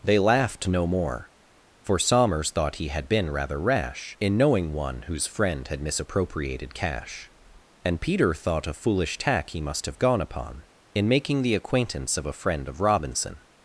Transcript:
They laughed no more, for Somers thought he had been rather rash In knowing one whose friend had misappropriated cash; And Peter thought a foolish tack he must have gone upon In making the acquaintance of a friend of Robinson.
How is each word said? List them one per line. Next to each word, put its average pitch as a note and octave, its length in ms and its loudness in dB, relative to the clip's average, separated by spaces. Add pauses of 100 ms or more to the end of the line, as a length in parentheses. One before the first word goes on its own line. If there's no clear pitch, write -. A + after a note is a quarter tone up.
They G#2 160 6
laughed A2+ 480 2
no F2+ 200 2
more, E2+ 440 -2 (500)
for F#2 180 0
Somers G#2 520 2
thought D2 240 -2
he D#2+ 120 -6
had D2 220 -6
been G2 220 2
rather C#2+ 280 -2
rash F#2 640 -2
In G2+ 160 2
knowing G#2+ 360 4
one C2+ 300 -4
whose D#2 240 -4
friend E2 400 -2
had C#2+ 140 -4
misappropriated D2 960 -4
cash; - 560 -6 (500)
And F2 200 0
Peter D3+ 320 2
thought D#2+ 340 -2
a D2+ 60 -4
foolish F#2 440 0
tack A2+ 340 0
he E2 100 -6
must D2 240 -6
have - 120 -8
gone B2+ 220 2
upon C2+ 440 -8 (300)
In G#2 140 2
making C#3 360 2
the A#2 120 4
acquaintance G2 600 -2
of C#2+ 80 -6
a C#2+ 100 -4
friend D2 320 -2
of C#2 140 -6
Robinson. F#2+ 580 0 (240)